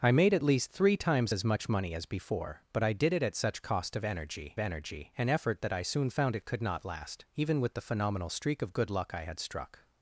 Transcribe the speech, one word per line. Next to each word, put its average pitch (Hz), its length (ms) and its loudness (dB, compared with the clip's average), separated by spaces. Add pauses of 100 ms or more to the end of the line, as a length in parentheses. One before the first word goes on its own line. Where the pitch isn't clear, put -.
I 123 80 6
made 180 220 6
at 170 80 2
least 143 300 4
three 196 260 4
times 123 340 2
as 98 140 0
much 110 260 0
money 95 240 0
as 82 120 -6
before, 90 680 -6
but 113 140 0
I 110 80 2
did 151 200 2
it 175 80 0
at 113 140 -2
such - 280 -2
cost 95 340 -2
of 104 80 -4
energy 78 540 -6
energy 80 560 -6
and 120 140 0
effort 120 320 0
that 107 100 -2
I 90 80 0
soon 135 300 0
found 131 260 0
it - 80 -6
could 110 160 -4
not 92 240 -2
last, 80 400 -10 (100)
even 151 240 0
with 120 140 0
the - 80 -6
phenomenal 104 480 -2
streak - 320 -4
of 98 140 -4
good 110 160 0
luck 95 240 -2
I 82 80 -6
had 82 160 -8
struck. - 400 -10 (220)